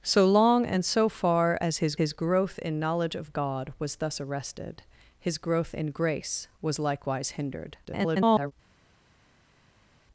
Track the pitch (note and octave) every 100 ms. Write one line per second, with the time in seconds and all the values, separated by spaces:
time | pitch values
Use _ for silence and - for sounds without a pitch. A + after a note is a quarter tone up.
0 | - G#3 F#3+ G#3 A3+ A#3+ A#3+ F#3 F3+ A3+
1 | A3 - F3 E3+ E3+ E3+ E3+ D#3+ D#3+ D3
2 | D3+ - E3 F#3 F#3+ - E3 D3+ D#3 E3+
3 | E3 - D3+ - C#3 C3+ C#3 - D3 -
4 | D#3 - C#3 C#3 - - - - - -
5 | - _ F3+ D#3 E3 E3 E3 - D#3 C#3+
6 | E3 D3 - - - _ D#3+ D3+ D3 C#3+
7 | - C3 C3+ - C#3+ D#2 - - - -
8 | F3+ E3+ A3+ G#3+ C#3+ _ _ _ _ _
9 | _ _ _ _ _ _ _ _ _ _
10 | _